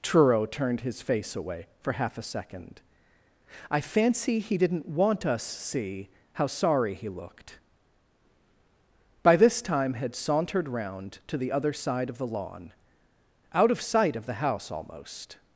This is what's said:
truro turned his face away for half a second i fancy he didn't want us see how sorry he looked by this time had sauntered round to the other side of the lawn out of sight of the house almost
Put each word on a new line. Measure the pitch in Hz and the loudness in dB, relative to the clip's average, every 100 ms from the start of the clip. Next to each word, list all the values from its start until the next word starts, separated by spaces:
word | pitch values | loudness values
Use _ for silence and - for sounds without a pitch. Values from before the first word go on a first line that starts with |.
truro | - 170 135 113 | 4 6 8 6
turned | 110 - 131 120 | 0 -2 -2 -2
his | 123 110 | -4 -6
face | - 113 - | -2 -2 -2
away | 104 85 85 - _ | -8 -6 -8 -12 _
for | - | -6
half | 92 113 - | -2 -4 -4
a | |
second | - 110 - 92 87 - _ _ _ _ _ _ _ - - | -8 -8 -10 -14 -16 -20 _ _ _ _ _ _ _ -20 -4
i | - | -4
fancy | - 214 233 233 - 226 | 0 2 2 2 0 -2
he | 196 185 | 0 2
didn't | 180 170 156 | 2 2 -4
want | 147 202 208 | 0 2 2
us | 165 117 | 0 -2
see | - - - 143 98 98 98 _ _ | -4 -6 -2 -2 -4 -8 -12 _ _
how | - 143 | -4 -2
sorry | - 180 143 110 | 0 2 2 0
he | 95 107 | -2 -8
looked | 90 87 - - - _ _ _ _ _ _ _ _ _ _ _ _ _ _ _ _ | -10 -14 -18 -20 -20 _ _ _ _ _ _ _ _ _ _ _ _ _ _ _ _
by | 175 | 6
this | 165 233 - | 10 8 6
time | - 147 131 | -2 0 0
had | 117 127 | -2 -6
sauntered | - - 151 170 190 151 | -4 0 0 0 -2 -2
round | 120 101 95 98 - - | -4 -6 -8 -12 -14 -8
to | 143 | -6
the | 127 | -2
other | 139 147 | 0 -2
side | 139 - 127 123 | -2 -4 -2 -4
of | 120 | -6
the | |
lawn | 127 110 90 92 87 _ _ _ _ _ _ _ _ | -6 -4 -6 -12 -18 _ _ _ _ _ _ _ _
out | - 226 | 4 4
of | 240 | 4
sight | - 226 190 | 2 2 2
of | 120 | 0
the | 110 | -6
house | 107 143 107 - | -4 -2 -2 -6
almost | 78 - 82 71 - - - _ | -10 -10 -16 -14 -16 -16 -20 _